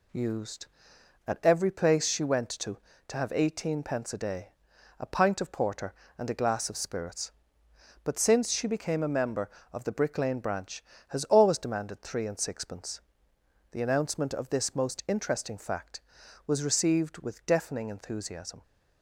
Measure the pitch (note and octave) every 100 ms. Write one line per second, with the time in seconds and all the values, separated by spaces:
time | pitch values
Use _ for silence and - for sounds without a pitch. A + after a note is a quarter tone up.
0 | _ A#2+ A#2 A2 G#2+ - - _ - -
1 | _ _ - - E3 E3+ F#3+ - E3 D#3
2 | - - D3 C3 A#2 - - G2 _ -
3 | - C3+ B2+ - D3+ - D#3+ D3+ C#3+ A#2+
4 | A#2 G#2+ G#2 F#2 F#2 _ _ _ - _
5 | - - F#3+ G3 E3+ - G#2+ G2 F#2+ -
6 | - - A#2+ A2 A#2 A2+ - G#2 - F#2+
7 | E2+ - - _ _ _ _ _ - -
8 | - - - A#3 A#3 - A3 A3 - D#3+
9 | D3+ C#3 B2 A2 G2+ - - - - A2
10 | D3 - C3 B2+ A2 G2 F#2 - _ -
11 | _ C#3 C#3+ G#3+ G#3 E3 B2 G#2+ G#2 G2+
12 | - B2 G#2+ G2+ - F#2 - F2+ - -
13 | _ _ _ _ _ _ _ A#2+ A#2+ C#3
14 | D3+ - C#3 - C3 C#3 - C#3 C3 -
15 | - G#3 - B2+ - G#2 - F2+ - -
16 | _ - - - - C#3+ C#3+ - E3+ E3
17 | D#3+ - A#2+ - - E3 - B2+ A2 G2+
18 | - G#2+ - F2 F2 - _ _ _ _